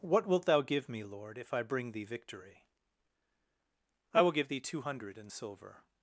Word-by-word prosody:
"What 200 +3 +4
wilt 180 -2 +3
thou 155 -4 +7
give 145 0 -2
me, 110 -3 -7
lord, 105 +2 -13
if 120 - -11
I - - +1
bring 120 0 -3
thee 110 -1 -7
victory?" 120 +3 -12 1.5
"I - - +9
will 175 - +6
give 150 -4 +1
thee 135 -3 -4
two 160 -4 -5
hundred 125 -9 -7
in 105 -2 -16
silver." 100 -1 -12
130 Hz, 190 wpm, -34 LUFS, 110-150 Hz, 1.5 s, I